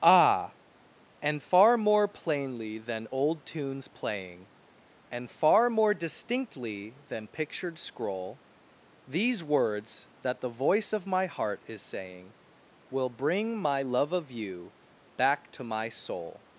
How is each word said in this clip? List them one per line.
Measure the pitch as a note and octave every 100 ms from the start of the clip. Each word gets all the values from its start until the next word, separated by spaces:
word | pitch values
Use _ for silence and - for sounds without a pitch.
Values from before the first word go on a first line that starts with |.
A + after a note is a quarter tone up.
Ah! | E3+ F#3 C#3+ F#2+ F2+ - - _ _ _ - _
and | D3 D3+
far | - F3+ G#3+ A#3+
more | G#3 G#3 G#3
plainly | - E3+ C#3+ C3+ A#2+ A2 A2
than | A2+ A2+ A2+
old | C3 D3 D#3+
tunes | - D#3+ C#3 C3+ -
playing, | - B2 G#2 F#2 F2+ F#2+ _ - - _ _ _
And | B2 B2
far | - D#3 G3 A#3+
more | A3+ G#3+
distinctly | F3+ E3 - - B3 C4+ C#3 A#2 G#2 G#2 C3+ -
than | A2+ G#2+
pictured | - D3+ - F3+ D#3+
scroll, | - - A2 F#2+ F#2 C3 - - - - - - -
These | D3 A#3+ A3
words | D3+ D3 A#2 G#2 A2 - - -
that | B2+ B2+
the | B2+
voice | A#2 C#3 G#3 G#3+
of | G#3+ F3+
my | F#3 F#3
heart | - A2 G2+ -
is | A2
saying | - G#2+ F#2 F2+ F#2 - - - _ - _
Will | C3 B2+
bring | A#2+ C#3 F#3+ A3 A3+
my | D#3+ C#3
love | C3+ B2 D3
of | F3 D3
you | A#2+ G2+ F2+ F2 - - - _ -
back | C3 D3 -
to | -
my | A#2+ A2 A2+
soul | - - F#2+ E2+ D#2+ -